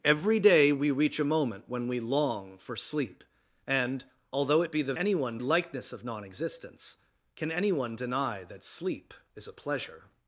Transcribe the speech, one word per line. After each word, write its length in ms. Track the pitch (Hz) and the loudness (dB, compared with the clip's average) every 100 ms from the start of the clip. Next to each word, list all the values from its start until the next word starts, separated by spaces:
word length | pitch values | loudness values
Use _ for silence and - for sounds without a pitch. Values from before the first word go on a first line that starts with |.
"Every 360 | 147 151 190 220 | 4 2 4 6
day 320 | 196 165 147 | 8 8 6
we 180 | 139 147 | 4 2
reach 300 | 135 147 - | 2 2 2
a 120 | 143 | 2
moment 340 | 160 131 98 - | 2 0 -2 -6
when 200 | 123 123 | -4 -2
we 120 | 123 | -2
long 580 | 113 139 143 107 98 95 | 0 2 2 -2 -6 -14
for 180 | - | -10
sleep, 480 | 113 - 151 113 - - _ _ _ - | -4 -2 0 -4 -8 -20 _ _ _ -2
and, 360 | 135 123 131 - _ _ | 0 0 -4 -10 _ _
although 300 | 139 135 156 | -2 4 4
it 100 | 170 | 4
be 100 | 151 | 0
the 120 | 135 | -2
anyone 420 | 135 196 185 123 113 | 0 0 2 0 -2
likeness 540 | 123 170 175 135 - | 0 0 0 -8 -6
of 100 | 113 | -8
non 220 | 117 110 | -8 -8
existence, 720 | 101 98 160 - 92 - - - _ _ _ - | -8 -6 -6 -6 -12 -12 -12 -12 _ _ _ -8
can 160 | 160 | -4
anyone 420 | 165 202 160 120 | 0 0 0 -2
deny 480 | 113 123 127 135 101 | -4 -2 -2 -2 -4
that 220 | 92 98 | -10 -10
sleep 500 | - - 180 147 _ - _ - | -4 -2 -2 -6 _ -20 _ -12
is 100 | 101 | -12
a 60 | |
pleasure? 560 | - 139 143 - 82 - _ | -8 -4 -4 -4 -12 -20 _